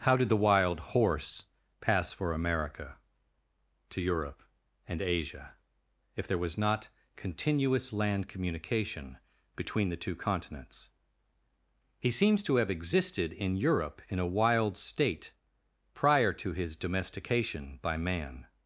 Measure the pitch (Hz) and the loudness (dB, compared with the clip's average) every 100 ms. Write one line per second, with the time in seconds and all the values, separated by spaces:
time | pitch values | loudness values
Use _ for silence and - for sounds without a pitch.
0 | - 127 117 107 104 98 90 87 - 123 | 4 4 4 4 6 6 4 0 0 2
1 | 107 76 - - - _ _ _ - 98 | 4 2 -4 -12 -16 _ _ _ 0 0
2 | - - 90 80 85 82 76 - 71 - | 0 -4 -2 0 0 0 -2 -6 -14 -14
3 | _ _ _ _ _ _ _ _ _ - | _ _ _ _ _ _ _ _ _ -2
4 | 90 85 71 - _ _ _ _ - - | 0 0 -2 -10 _ _ _ _ -6 -4
5 | 95 87 80 76 73 - _ _ _ _ | 0 0 0 -10 -18 -20 _ _ _ _
6 | _ - - 90 87 92 107 107 - _ | _ -8 -2 0 0 0 0 0 -4 _
7 | _ - 98 85 151 147 135 131 127 104 | _ -10 -8 -4 0 2 2 2 0 -2
8 | 104 98 95 95 90 82 - 113 98 - | 0 0 -4 -4 -4 -4 -2 -2 -2 -8
9 | 67 65 _ _ _ - 90 110 95 85 | -10 -14 _ _ _ -8 -4 0 0 -2
10 | - 85 - 92 - 69 65 - - _ | -4 -4 -2 -2 -4 -12 -12 -18 -20 _
11 | _ _ _ _ _ _ _ _ _ _ | _ _ _ _ _ _ _ _ _ _
12 | 127 - 208 208 208 127 101 87 85 185 | -2 4 4 4 4 2 2 -2 0 0
13 | 185 - 82 82 95 95 139 127 76 - | 0 -2 -2 -2 -2 0 2 2 0 -8
14 | - 92 90 95 113 117 110 92 - - | -6 -2 0 2 4 4 0 -2 -8 -2
15 | 135 80 - _ _ _ _ _ _ - | -2 -2 -12 _ _ _ _ _ _ 0
16 | 143 147 107 87 98 85 85 78 90 95 | 4 4 4 0 -4 -2 -4 -4 -2 -2
17 | 90 - - 80 - 80 69 69 82 80 | -4 -8 -2 0 0 -6 -10 -6 -4 -2
18 | 87 90 71 65 - _ | -2 -2 -4 -12 -18 _